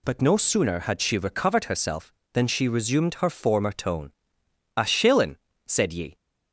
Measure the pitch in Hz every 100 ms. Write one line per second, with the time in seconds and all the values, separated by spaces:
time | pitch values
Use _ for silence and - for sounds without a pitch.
0 | - 127 131 208 - 220 127 87 - 98
1 | - 104 95 - 190 226 - 92 - 78
2 | - _ _ 120 123 - 131 117 110 139
3 | 170 - 180 - 120 107 104 - 95 82
4 | 71 _ _ _ _ _ _ - 110 -
5 | 220 269 85 67 _ _ - - 98 85
6 | 76 _ _ _ _